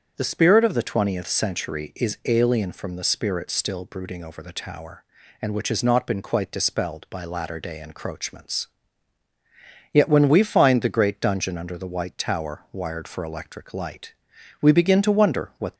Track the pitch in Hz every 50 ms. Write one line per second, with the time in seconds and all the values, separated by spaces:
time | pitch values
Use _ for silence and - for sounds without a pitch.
0 | _ _ _ - - - - - 165 170 196 226 226 220 156 120 110 - - 110
1 | 101 101 92 90 87 - - - - 101 90 - - - 85 76 76 73 _ -
2 | 123 107 104 _ _ - 117 117 120 120 127 113 101 90 - - - 92 87 90
3 | 90 - - _ - 104 95 87 90 - - - - - 98 90 92 - - 95
4 | 92 90 92 87 85 82 92 - 80 87 85 - - 95 87 82 80 82 87 -
5 | _ _ _ _ - - _ _ - 107 104 104 - - 113 - - 123 120 123
6 | - - 107 98 - - - 107 98 _ - 98 - - _ - 95 82 78 78
7 | - _ - 90 87 85 87 87 82 76 82 80 80 90 80 78 78 78 78 -
8 | - - 78 - - - - - - - - - - _ _ _ _ _ _ _
9 | _ _ _ _ _ _ _ _ _ _ _ - - - - - _ _ - 147
10 | 143 - 151 147 147 135 143 190 220 - - 196 151 131 127 120 104 113 90 113
11 | 104 101 101 _ - 107 98 95 - 98 87 85 85 87 90 85 92 90 90 90
12 | 87 90 _ - - - 101 82 80 76 73 - _ _ - 95 90 82 82 82
13 | 82 - - - 85 80 80 80 78 _ - - - - - 95 90 80 - -
14 | - - _ _ _ _ _ - - - - _ - 151 147 165 170 185 190 196
15 | 202 214 202 208 214 180 131 85 - - _ _ 107 87 _